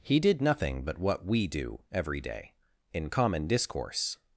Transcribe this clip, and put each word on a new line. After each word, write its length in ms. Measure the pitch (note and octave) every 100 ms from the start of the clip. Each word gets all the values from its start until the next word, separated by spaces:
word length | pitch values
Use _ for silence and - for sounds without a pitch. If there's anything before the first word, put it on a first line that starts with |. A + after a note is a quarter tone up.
He 180 | - C#3+
did 220 | G3 D#3
nothing 420 | D3 C#3+ D2 C2
but 140 | C#2 D#2
what 280 | F#2 -
we 220 | F2 A2+ F#2+
do 340 | D2+ B1 A1 _
every 300 | F#2+ D#2 C#2+
day 320 | C2 A1 - _ _ _ _
in 160 | F2 D#2
common 400 | - A#2+ E2 D#2
discourse. 720 | A#2+ - - A1 - - - _